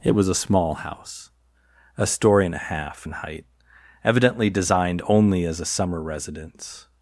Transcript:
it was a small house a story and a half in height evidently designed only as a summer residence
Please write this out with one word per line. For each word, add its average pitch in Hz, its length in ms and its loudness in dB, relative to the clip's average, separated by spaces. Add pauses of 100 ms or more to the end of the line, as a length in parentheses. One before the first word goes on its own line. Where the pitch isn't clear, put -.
it 123 80 2
was 101 160 2
a 90 80 0
small 85 400 0
house - 560 -16 (640)
a 104 100 0
story 101 380 4
and 85 100 -4
a 78 40 -8
half 73 480 -8
in 78 80 -12
height - 340 -12 (580)
evidently 117 460 4
designed 90 580 0
only 104 360 4
as 82 160 -4
a 82 40 -6
summer 87 380 -4
residence 78 840 -12 (140)